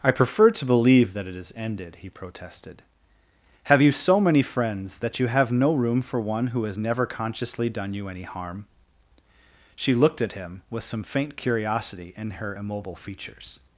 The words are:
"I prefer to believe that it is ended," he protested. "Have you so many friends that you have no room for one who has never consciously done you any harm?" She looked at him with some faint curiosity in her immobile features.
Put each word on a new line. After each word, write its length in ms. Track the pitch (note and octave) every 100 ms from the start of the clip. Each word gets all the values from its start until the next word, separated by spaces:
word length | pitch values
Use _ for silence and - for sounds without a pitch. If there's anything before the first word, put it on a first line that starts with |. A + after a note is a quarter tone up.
"I 80 | C3+
prefer 400 | - B2+ - A3
to 140 | A3
believe 480 | C3 A#2+ A#2+ C3 A2
that 140 | G2 F#2+
it 80 |
is 180 | F2+ F2+
ended," 420 | A2+ A2+ G2+ F2 E2+
he 100 | G2
protested. 720 | - F2+ - F2+ - F#2 F2+ _ _ _ _ _ _ _ _
"Have 180 | - C#3+
you 100 | C#3+
so 280 | - - G3
many 220 | F#3+ D3+
friends 580 | B2+ - A2+ G2 F#2+ -
that 200 | A#2 -
you 80 | B2
have 240 | C3 A#2+
no 220 | B2 C#3
room 280 | D#3 A#2 A#2+
for 180 | B2 B2+
one 280 | G#2+ A2 B2
who 160 | A#2+
has 140 | G#2+ G2
never 280 | A2 A#2+
consciously 640 | A#2+ - A2+ - A#2+ - A#2
done 240 | G#2+ G2+
you 160 | G2+ G2
any 140 | F#2
harm?" 420 | F#2 F#2 F2+ F#2+ G#2 _ _ _ _ _ _ _ _ _ _
She 180 | - -
looked 280 | A#2+ D3+ -
at 120 | A2+
him 300 | G2+ F2 F#2 _
with 140 | A#2
some 200 | - A2+
faint 340 | - C#3 D3 D3
curiosity 760 | B2+ A2+ G#2+ A2+ - F2+ F2 G2
in 140 | G#2+
her 260 | F#2 G#2
immobile 420 | G2+ G2+ G#2 G2+ F2
features. 640 | - F#2+ - - - - _